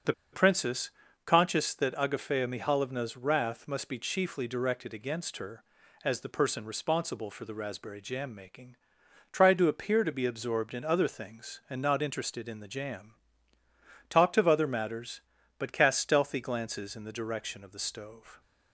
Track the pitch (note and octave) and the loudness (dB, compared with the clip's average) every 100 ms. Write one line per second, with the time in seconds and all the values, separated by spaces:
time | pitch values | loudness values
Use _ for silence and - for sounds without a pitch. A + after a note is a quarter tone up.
0 | - - _ - F#3+ F#3+ B2 B2+ - _ | -2 -4 _ 4 4 4 -2 -4 -8 _
1 | _ _ - E3+ F3 D#3+ - - C3+ C3+ | _ _ 4 6 6 0 -2 0 -2 0
2 | C#3 D3 - C#3 B2 B2 D3+ C#3+ C3+ C3 | -2 -2 -2 -2 0 -2 0 2 2 -2
3 | A#2 B2+ B2+ D3+ A#2 A#2 - C#3 - B2 | -6 -4 0 2 0 -4 -6 -6 -6 -8
4 | - - F#3 - A#2+ B2 B2+ B2 G2 G#2+ | -4 -4 -4 -4 -4 0 0 -2 -6 -10
5 | B2 E3 - - G2 A2+ _ _ - _ | -6 -6 -6 -10 -10 -12 _ _ -20 _
6 | D3 B2 B2+ - C#3 - G#2+ - - E3 | -2 -2 -4 0 0 0 -8 -6 0 0
7 | D#3+ A2 G#2+ - G#2+ G#2+ G#2 G2+ A2 G#2 | 0 -6 -8 -10 -10 -6 -6 -8 -12 -12
8 | G2 B2+ C#3 G2+ F#2+ - B2+ B2 _ _ | -8 -8 -8 -10 -16 -18 -20 -20 _ _
9 | _ - _ - F#3 F#3 E3+ D3 - A3 | _ -20 _ 6 6 8 4 2 0 2
10 | F3+ C3+ B2 A#2 A#2 A2+ A2 B2 D3+ F3 | 2 0 -2 -2 -2 0 -2 -6 0 2
11 | D#3 - G2+ A2+ - - _ C3 C#3+ C#3 | 2 -2 -12 -12 -16 -16 _ -2 0 2
12 | D3 C3 - - A2+ G#2+ G#2 C3+ C#3 G2 | 0 -4 -6 -6 -8 -10 -10 -8 -8 -10
13 | G#2+ _ _ _ _ _ _ _ - - | -12 _ _ _ _ _ _ _ -20 -20
14 | _ E3 F3 - E3+ D#3 D3+ A#2+ G#2+ A2+ | _ 6 6 6 6 6 4 0 -2 -6
15 | A#2 - _ _ _ _ C3 - C#3+ - | -10 -14 _ _ _ _ -8 4 4 6
16 | - D3 C#3 C3+ - A#2+ A2+ - G2+ A2+ | 4 4 4 -2 -2 -4 -2 -6 -8 -8
17 | G#2+ A2 A2+ A2 - G2+ G2 G2+ - - | -8 -6 -4 -6 -6 -12 -14 -8 -8 -8
18 | G#2 A2+ - - _ _ _ | -14 -16 -20 -20 _ _ _